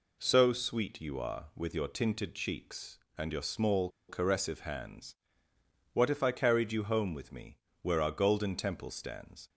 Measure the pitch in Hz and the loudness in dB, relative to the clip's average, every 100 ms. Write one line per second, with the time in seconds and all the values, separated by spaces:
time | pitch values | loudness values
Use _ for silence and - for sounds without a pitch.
0 | _ _ - 131 123 120 - 117 104 - | _ _ 4 6 6 4 -4 -2 -4 -4
1 | 78 67 58 53 78 - 82 80 71 - | -6 -4 -4 -6 -10 -6 -4 -2 -4 0
2 | 113 104 95 - - 82 - - - - | -2 0 -6 -6 -6 -6 -10 -14 -14 -18
3 | _ - 80 76 - - 110 98 90 _ | _ -6 -4 -4 -4 0 2 2 0 _
4 | - - 90 95 - 76 80 69 55 52 | -12 -2 0 2 0 -6 -6 -8 -8 -14
5 | - - _ _ _ _ _ _ _ - | -18 -20 _ _ _ _ _ _ _ 2
6 | 123 143 131 123 127 117 110 110 101 113 | 2 2 0 2 4 4 2 -2 0 0
7 | 101 76 - 65 53 - _ _ 90 82 | 0 -4 -8 -14 -14 -20 _ _ 0 2
8 | 78 78 101 104 104 90 101 90 65 - | 2 4 4 4 0 -2 -4 -4 -10 -10
9 | 65 52 - - - | -10 -10 -12 -18 -20